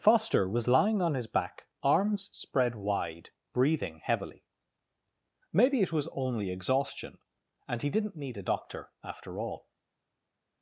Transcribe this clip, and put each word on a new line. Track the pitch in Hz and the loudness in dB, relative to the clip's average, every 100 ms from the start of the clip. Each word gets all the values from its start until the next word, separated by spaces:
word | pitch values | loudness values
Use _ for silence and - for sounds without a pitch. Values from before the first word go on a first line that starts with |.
Foster | - 233 - 127 92 | 6 4 4 2 2
was | 113 117 | 0 4
lying | 127 202 214 | 4 4 0
on | 170 | 0
his | 139 113 | 0 0
back, | 98 90 - _ _ | -2 -2 -12 _ _
arms | 135 160 208 208 - | 2 2 2 -2 -4
spread | - - 139 123 | -8 -2 0 0
wide, | 113 101 98 87 82 - _ _ | 0 -2 0 -2 -8 -16 _ _
breathing | 127 139 160 87 80 | 2 2 2 -2 -6
heavily. | - 110 90 - _ _ _ _ _ _ _ _ _ _ _ | -2 -2 -2 -10 _ _ _ _ _ _ _ _ _ _ _
Maybe | 165 254 262 | 2 4 4
it | 196 | 2
was | 160 135 | 0 -2
only | - 131 117 95 | -2 -2 0 -2
exhaustion, | 92 - 135 139 - 85 - _ _ _ _ - | -2 0 0 0 -8 -12 -14 _ _ _ _ -6
and | 120 | -4
he | 143 | 0
didn't | 190 208 | -2 -2
need | 156 139 | -6 -8
a | 104 | -6
doctor | 95 101 - 80 - _ | -2 -2 -4 -12 -12 _
after | 98 - 95 90 | -12 -10 -8 -6
all. | 113 85 _ _ _ _ _ _ _ _ _ _ | -6 -8 _ _ _ _ _ _ _ _ _ _